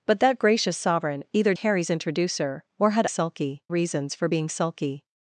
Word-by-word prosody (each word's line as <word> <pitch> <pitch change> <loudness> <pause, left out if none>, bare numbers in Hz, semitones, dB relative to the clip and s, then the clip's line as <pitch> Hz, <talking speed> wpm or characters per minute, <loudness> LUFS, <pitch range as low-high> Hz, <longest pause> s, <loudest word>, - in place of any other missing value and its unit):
But 215 -1 +3
that 260 0 +4
gracious 215 -6 +3
sovereign 155 -6 -1
either 210 -1 +4
Harry's 185 -4 0
introducer, 165 -3 -2
or 210 +1 +5
had 225 +1 +2
sulky 150 -4 -3
reasons 170 -5 -2
for 170 - -1
being 160 -2 -1
sulky. 155 -4 -4
170 Hz, 160 wpm, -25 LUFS, 155-205 Hz, -, or